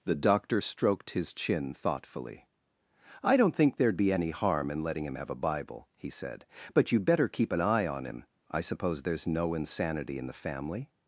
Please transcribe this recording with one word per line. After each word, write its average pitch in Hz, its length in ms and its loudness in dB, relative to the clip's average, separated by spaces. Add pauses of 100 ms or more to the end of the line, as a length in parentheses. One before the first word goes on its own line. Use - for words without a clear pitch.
The 87 100 2
doctor 101 460 2
stroked - 520 0
his 87 220 -4
chin 71 420 -2
thoughtfully. 65 720 -6 (760)
'I 240 140 4
don't 220 180 4
think 147 220 4
there'd 113 200 4
be 95 160 4
any 85 180 0
harm 78 400 0
in 78 120 -2
letting 80 220 -4
him 69 100 -6
have 64 140 -8
a 67 60 -4
Bible,' 67 640 -6
he 73 120 -10
said, - 360 -12 (280)
'but 143 180 4
you'd 107 140 2
better 165 220 4
keep - 240 0
an 87 100 0
eye 104 260 2
on 69 180 -4
him.... 58 200 -10 (260)
I 80 100 -2
suppose 85 420 -4
there's 82 240 -4
no 82 280 0
insanity 76 600 -4
in 64 100 -8
the 64 60 -10
family?' 80 580 -8 (160)